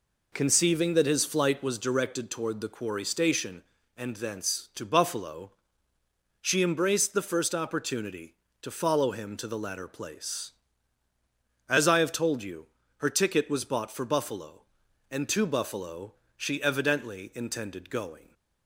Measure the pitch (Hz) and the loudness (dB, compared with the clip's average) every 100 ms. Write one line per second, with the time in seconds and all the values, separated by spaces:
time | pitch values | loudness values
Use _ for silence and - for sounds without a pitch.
0 | _ _ _ - 139 - 175 160 170 165 | _ _ _ -2 4 4 4 4 4 4
1 | 143 147 - 156 139 135 135 117 127 127 | 4 2 2 2 2 2 -2 -2 0 2
2 | 127 127 117 - 113 110 110 - 117 104 | 0 -4 -6 -4 -4 -4 -6 -6 -4 -2
3 | 98 - 165 147 107 90 _ _ _ - | -2 2 2 2 -2 -12 _ _ _ -10
4 | 123 107 113 98 - - - - 104 160 | -8 -6 -6 -4 -4 -4 -8 -12 4 4
5 | 170 117 85 80 98 _ _ _ _ _ | 4 0 -8 -10 -14 _ _ _ _ _
6 | _ _ _ _ - 185 175 156 185 202 | _ _ _ _ 0 2 4 4 2 4
7 | - 202 185 170 160 170 156 160 - 123 | 2 0 0 0 0 -2 -2 -4 -2 -4
8 | 104 92 82 _ _ _ 131 - 165 156 | -4 -10 -16 _ _ _ -12 -2 2 4
9 | 131 113 104 104 113 110 104 92 87 - | 2 0 -8 -8 -6 -6 -6 -8 -10 -12
10 | 90 73 - - - _ _ _ _ _ | -12 -10 -8 -8 -10 _ _ _ _ _
11 | _ _ _ _ _ _ - 135 151 165 | _ _ _ _ _ _ 2 4 6 6
12 | 160 - 160 135 101 80 78 _ _ _ | 4 2 2 0 -4 -12 -16 _ _ _
13 | 147 - 190 156 147 143 127 123 110 - | -2 2 4 2 2 -4 0 -2 -2 -6
14 | 120 147 - 104 76 87 _ _ _ _ | 0 0 0 -10 -10 -16 _ _ _ _
15 | _ 135 147 208 202 131 107 104 90 85 | _ -6 -2 0 2 0 -2 -6 -8 -10
16 | 104 _ _ _ - 143 143 135 139 147 | -12 _ _ _ -6 0 0 2 2 0
17 | 117 95 101 123 117 120 104 90 87 123 | -2 -12 -12 -8 -6 -6 -6 -10 -6 -6
18 | 92 76 - _ _ _ | -6 -12 -20 _ _ _